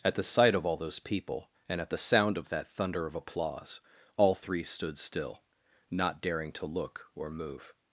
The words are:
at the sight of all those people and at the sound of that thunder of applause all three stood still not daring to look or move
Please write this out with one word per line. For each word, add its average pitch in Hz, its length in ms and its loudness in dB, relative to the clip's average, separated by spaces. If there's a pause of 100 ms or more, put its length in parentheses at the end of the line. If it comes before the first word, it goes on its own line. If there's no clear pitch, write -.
at 95 120 2
the 98 80 0
sight - 320 6
of 85 100 0
all 82 120 2
those 80 220 -4
people - 500 -4 (200)
and 90 100 0
at 82 120 -6
the 82 60 0
sound 104 400 4
of 82 120 -8
that 78 180 -2
thunder 90 380 -2
of 76 100 -8
applause - 680 -6 (360)
all 98 160 8
three 90 300 -2
stood 78 340 -4
still - 460 -6 (480)
not 90 300 0
daring 80 320 -2
to - 140 -6
look 78 480 -6
or 76 140 -6
move 78 460 -10 (180)